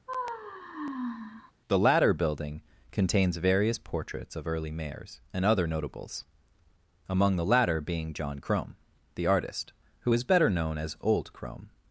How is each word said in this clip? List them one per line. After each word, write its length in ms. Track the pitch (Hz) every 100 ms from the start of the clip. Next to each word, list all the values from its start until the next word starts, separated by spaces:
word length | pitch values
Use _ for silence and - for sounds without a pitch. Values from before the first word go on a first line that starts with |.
| - 508 480 453 427 392 359 320 294 262 247 226 220 220 - _ _
The 100 | 95
latter 340 | 113 160 135
building 500 | 80 80 76 76 78 - _ -
contains 460 | - 92 98 92 85
various 420 | 90 95 107 117
portraits 560 | - 82 76 - - 82
of 100 | 78
early 240 | 80 78
mayors 500 | 80 78 - - - _
and 120 | 95
other 220 | 95 104 82
notables, 580 | 80 73 53 - - - _ _ _ _ _ _ _ -
among 280 | 92 98 92
the 80 |
latter 360 | 85 123 104 80
being 320 | 78 82 80
John 260 | 76 76 71
Crome, 380 | - 101 - - _ _ _
the 120 | - 85
artist, 460 | 95 - - - _ _ _
who 140 | 120
is 120 | 120
better 260 | 123 185 147
known 280 | 87 80 78
as" 180 | 80 -
Old 320 | 110 98 -
Crome." 380 | - 60 55 107 _ _